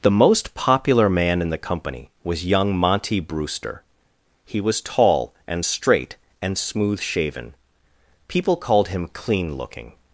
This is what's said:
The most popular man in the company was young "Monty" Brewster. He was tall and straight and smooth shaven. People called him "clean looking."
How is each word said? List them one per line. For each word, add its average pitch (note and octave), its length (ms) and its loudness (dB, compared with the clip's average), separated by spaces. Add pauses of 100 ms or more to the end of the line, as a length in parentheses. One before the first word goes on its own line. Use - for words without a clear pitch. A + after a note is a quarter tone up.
The G2+ 80 6
most C#3 440 4
popular B2+ 540 2
man F2 340 2
in E2 80 -2
the D#2+ 80 -4
company C#2 500 -6 (140)
was E2+ 220 -4
young G2 300 2
"Monty" F#2+ 440 0
Brewster. D#2 640 -8 (600)
He - 160 -6
was G#2+ 220 -2
tall E2+ 540 2 (120)
and E2+ 160 -4
straight - 540 0 (260)
and F#2+ 160 -4
smooth G#2 440 -2
shaven. C#2 520 -4 (720)
People F3+ 280 0
called G#2 320 2
him F2+ 240 -6
"clean F2+ 440 -4
looking." A#1+ 360 -12 (220)